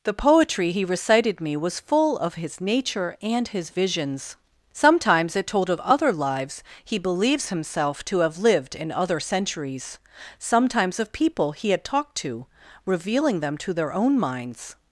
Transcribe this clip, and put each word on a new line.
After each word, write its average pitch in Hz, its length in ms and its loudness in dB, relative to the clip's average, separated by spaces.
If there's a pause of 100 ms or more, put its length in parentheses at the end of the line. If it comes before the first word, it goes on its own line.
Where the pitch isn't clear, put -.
The 208 100 -2
poetry 277 580 4
he 190 160 -2
recited 214 560 2
me 151 160 -2
was 170 240 -4
full 311 380 2
of 170 160 -2
his 165 260 -8
nature 202 600 -2
and 226 260 -2
his 175 240 -6
visions. 170 640 -2 (360)
Sometimes 202 640 4
it 196 120 0
told 185 240 0
of 170 80 2
other 277 340 2
lives 135 480 -4 (240)
he 214 140 -2
believes 190 500 0
himself 156 560 -4
to 190 140 -2
have 160 180 0
lived 180 380 2
in 156 160 -6
other 170 280 0
centuries, 151 800 -6 (400)
sometimes 233 640 0
of 220 120 -4
people 190 400 0
he 202 200 -2
had 175 120 0
talked 294 340 -4
to, 120 280 -8 (400)
revealing 190 560 0
them 147 160 -4
to 190 160 -6
their 160 180 -2
own 247 280 2
minds. 127 580 -6 (140)